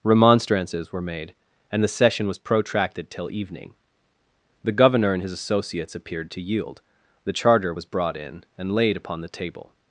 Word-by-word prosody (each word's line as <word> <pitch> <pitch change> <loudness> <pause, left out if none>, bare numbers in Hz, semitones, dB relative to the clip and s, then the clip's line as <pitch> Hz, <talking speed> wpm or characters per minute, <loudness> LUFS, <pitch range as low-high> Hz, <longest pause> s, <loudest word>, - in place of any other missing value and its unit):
Remonstrances 110 -7 +5
were 95 - -5
made, 85 -2 -8 0.4
and 105 +1 +1
the - - +5
session 110 -1 +3
was 95 - -5
protracted 110 -2 -1
till - - -8
evening. 100 -5 -9 0.9
The 110 - 0
governor 125 -4 +6
and 90 -1 -1
his 95 -1 -6
associates 95 -3 -4
appeared 80 -1 -8
to 90 - -8
yield. 105 +3 -4 0.5
The - - -3
charter 110 -8 +4
was 85 +1 -9
brought 85 -2 -2
in 75 -2 -12 0.2
and 95 +2 -3
laid 110 -2 +3
upon 85 - -8
the 85 - -10
table. 85 -2 -10
95 Hz, 170 wpm, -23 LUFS, 85-110 Hz, 0.9 s, governor